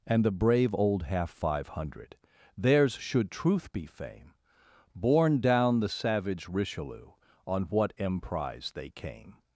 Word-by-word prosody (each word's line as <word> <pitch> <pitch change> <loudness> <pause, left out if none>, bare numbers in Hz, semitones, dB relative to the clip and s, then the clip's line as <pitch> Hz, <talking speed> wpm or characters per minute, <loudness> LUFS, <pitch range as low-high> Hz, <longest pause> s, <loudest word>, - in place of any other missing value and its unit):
And 115 -1 +3
the 110 - +3
brave 115 +4 +3
old 100 -2 +1
half 90 -1 -3
five - - -4
hundred! 75 -4 -10 0.4
Theirs 140 -1 +5
should 115 -7 -1
truth 175 - -1
be 95 -7 -7
fame; - - -15 0.6
Borne 150 +4 +4
down 125 -1 +4
the 105 -2 -1
savage 100 -6 -3
Richelieu, 95 +2 -6 0.3
On 95 +1 -2
what 105 0 0
emprise 95 -2 -5
they - - -11
came! - - -14
110 Hz, 140 wpm, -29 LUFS, 95-125 Hz, 0.6 s, Theirs